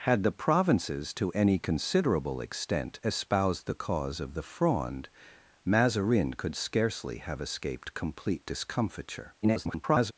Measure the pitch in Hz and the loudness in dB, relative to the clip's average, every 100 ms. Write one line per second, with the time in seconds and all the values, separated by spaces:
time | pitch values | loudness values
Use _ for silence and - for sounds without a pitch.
0 | - 120 98 - - 160 185 113 - 71 | 4 4 4 0 2 4 6 4 2 -6
1 | 76 - 92 101 101 95 - 78 - 185 | -6 -2 -2 4 4 4 2 -2 2 2
2 | 160 82 69 65 58 - - 85 62 - | 4 2 0 -6 -6 -8 -2 -2 -2 -4
3 | 110 - - 101 95 87 - - - 85 | -4 -4 0 2 2 0 -4 -6 -2 -2
4 | 69 73 69 76 - - 170 104 62 67 | -2 -6 -6 -8 -10 0 2 2 -2 -6
5 | 65 - - - _ _ - 107 123 104 | -10 -18 -20 -20 _ _ 2 4 4 4
6 | 101 120 69 64 82 - - 113 110 - | 2 2 2 -2 -6 -6 -2 0 0 -2
7 | 67 57 - 69 71 - 71 64 - - | -8 -8 -8 -6 -6 -6 -6 -6 -10 -6
8 | 80 - - 90 - - - - 110 - | -6 -4 -4 -4 -6 -8 -4 -2 -2 -4
9 | - - - _ 107 110 - 82 - 147 | -12 -12 -14 _ 0 2 -2 -6 2 2
10 | 104 | 2